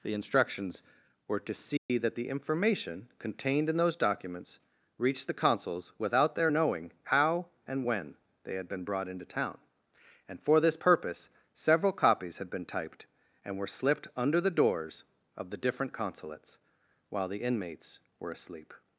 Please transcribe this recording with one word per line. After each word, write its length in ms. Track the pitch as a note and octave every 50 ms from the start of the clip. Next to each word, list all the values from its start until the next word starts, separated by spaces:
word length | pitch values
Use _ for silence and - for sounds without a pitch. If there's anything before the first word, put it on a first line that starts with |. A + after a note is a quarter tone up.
| _
The 100 | G#2+ G#2+
instructions 680 | G#2 G2+ - - C3+ B2 - - - G2+ F#2 F2 - _ - _ _ _ _ _ _ _
were 120 | - G#2+ G2+
to 140 | - - G#2+
see 440 | - - - D3 D3 _ - B2
that 180 | A2+ A2 A2+ -
the 140 | A#2+ B2 -
information 800 | C3+ C#3 - - D#3 E3 G3 A3+ G#3+ - - F2+ E2 F#2 A#2 - _ _
contained 500 | - A2 G#2 - - C3+ C3+ D3 D#3 D3+
in 80 | D#3+
those 180 | E3+ E3+ F3 D#3
documents 640 | _ A#2+ G#2 G2 - - F2+ F2+ F2+ - - - - _ _ _ _ _ _ _
reached 300 | - A#2 C3 C#3 C3+ -
the 60 | - D#3
Consuls 600 | - - D3 A#2+ G2+ - F#2+ F2 F2+ - - _
without 380 | _ A2 G2+ A#2 B2+ C#3+ D#3 -
their 160 | - E3 D#3+
knowing 440 | D3 D#3 E3 C3+ G2 E2 E2 F2 - _ _
how 420 | - C#3 C#3 D3 D#3+ E3+ F3 F3 - _ _ _
and 200 | - C3+ C3+ B2
when 300 | B2 A#2 G2 D#2+ C#2+ C#2+ _ _ _ _ _ _
they 120 | - F#2+
had 140 | F#2 F#2 E2+
been 140 | G2 F#2 F2+
brought 260 | G2 G2+ F#2+ F#2+ F2+
into 160 | F#2 F2+ F2+
town, 320 | _ - C3+ C3+ G2 - - _ _ _ _ _ _ _ _ - - - _ _ -
and 120 | F#2+ F2+
for 200 | _ D3 D#3 D#3+
this 160 | D3+ E3 D#3
purpose 540 | - - F#3 F3 - - F2+ E2+ - - - _ _ _ _ _
several 380 | - - - D#3 D#3+ F3+ G3
copies 460 | F#3 - - A#2+ G#2+ - F#2 F2 E2+
had 120 | - G2 F2
been 160 | - F#2 F2
typed 420 | - - F#2+ D#2+ D#2+ - _ - _ _ _ _ _ _ _ _
and 140 | G2+ G2
were 100 | G2 G2
slipped 400 | G2 - - - C3+ D3 C#3+ - - _
under 260 | B2+ B2 C#3 D#3 F3
the 100 | E3+ F#3+
doors 520 | E3 D3+ C3+ A2+ F#2+ E2 D#2+ D#2+ - - - _ _ _ _ _ _
of 120 | - G2 F2+
the 80 | G2+
different 360 | F2 - B2+ B2 - C3+ B2 -
Consulates 640 | - A2 F#2+ - - - D#2 D#2 - _ - - _ _ _ _ _ _ _ _ _ _ _
while 200 | - G2+ F#2+ F2+
the 140 | G2 G#2 A2+
inmates 560 | B2 B2 G#2+ F#2 E2+ D#2 - - - - - _ _ _ _
were 120 | - E2+
asleep. 420 | E2 - - - E2+ D#2+ D2+ _ - - _ _ _